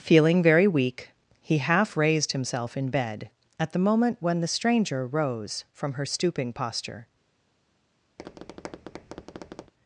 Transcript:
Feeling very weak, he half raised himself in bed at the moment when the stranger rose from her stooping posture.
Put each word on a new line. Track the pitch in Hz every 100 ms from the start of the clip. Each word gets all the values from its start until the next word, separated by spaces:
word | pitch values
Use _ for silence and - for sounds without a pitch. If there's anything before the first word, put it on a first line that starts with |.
Feeling | - 160 156 180
very | 165 160 202
weak, | 156 127 - - _ _ _
he | - 156
half | 135 170 214
raised | 160 151 156 143
himself | 135 127 127 120
in | 139 135
bed | 135 117 107 120 _ _ -
at | 160
the | 175
moment | 196 220 240 -
when | 170 170
the | 165
stranger | - 233 233 190 135 127
rose | 151 147 117 104 - -
from | - 143
her | 131 139
stooping | - 180 156 123
posture. | - 120 - - 107 113 _ _ _ _ _ _ _ _ _ _ - - - - - - - - - - - - - - - - _